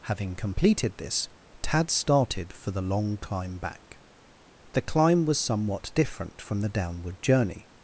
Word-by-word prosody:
Having 100 -4 -4
completed 115 - +2
this, - - -1 0.3
Tad 160 +1 +1
started 120 - +3
for 100 - -7
the 95 0 -4
long 105 +3 -1
climb 90 -2 -7
back. - - -10 0.7
The - - +2
climb 165 +2 +4
was 155 -2 +2
somewhat 105 -5 -1
different 155 -4 -1
from 100 -1 -4
the 110 - -1
downward 90 -2 -5
journey. 130 -8 +2
105 Hz, 145 wpm, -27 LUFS, 95-140 Hz, 0.7 s, climb